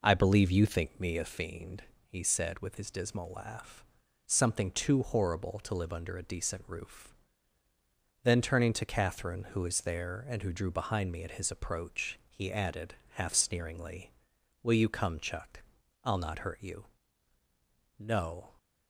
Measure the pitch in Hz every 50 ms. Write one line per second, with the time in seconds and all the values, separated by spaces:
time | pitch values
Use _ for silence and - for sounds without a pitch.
0 | - 104 101 92 101 95 101 104 98 87 90 101 104 - - 90 80 - - -
1 | 90 87 82 82 78 - - - 85 80 85 85 87 92 87 - - - _ _
2 | _ _ - 92 82 - - - 82 82 85 - - 98 - - - - - 95
3 | 87 - - 101 87 90 - 104 101 107 110 110 - - - - - _ _ _
4 | _ _ _ _ _ - - - 131 113 - - 104 92 - - - - 143 131
5 | 120 - - 113 98 87 82 85 95 87 92 104 - - 101 90 85 82 87 85
6 | 85 87 90 92 85 - 92 87 - - - - - - 87 - - - - -
7 | - - - _ _ _ _ _ _ _ _ _ _ _ _ _ _ _ _ _
8 | _ _ _ _ _ 123 120 120 - - 135 127 120 117 110 - 113 - - 117
9 | 98 92 - - - 87 87 - 98 - - 98 90 87 85 - - 92 85 87
10 | 87 87 90 104 127 139 120 107 98 92 85 87 101 90 87 - - - 113 107
11 | 98 90 85 85 85 85 - - 98 - - - - - 85 82 85 - - -
12 | - - - - _ _ - - 98 92 98 104 98 87 78 - 85 - - -
13 | _ - - - 90 82 - - - - 92 87 85 80 82 85 82 82 85 87
14 | 90 - _ _ _ _ _ _ _ _ _ _ - 117 117 110 113 107 - -
15 | 110 87 80 78 - - - 80 - - - - - - _ _ _ _ _ _
16 | _ - 101 90 85 80 80 - - 95 - - - 92 82 - - - _ _
17 | _ _ _ _ _ _ _ _ _ _ _ _ _ _ _ _ _ _ _ -
18 | 104 110 113 101 85 82 82 87 - - - _ _ _ _ _ _